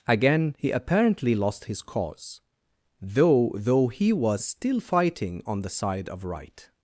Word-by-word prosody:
Again 140 +6 +3
he 140 - -2
apparently 175 - +2
lost 100 0 -3
his 100 -2 -8
cause, - - -7 0.6
though 120 - +4
though 125 +6 +2
he 205 - +1
was 110 - 0
still 255 -1 -2
fighting 170 - -1
on 105 -2 -5
the 95 - -8
side 95 -1 -4
of 95 0 -12
right. 90 -1 -11
120 Hz, 150 wpm, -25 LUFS, 100-160 Hz, 0.6 s, though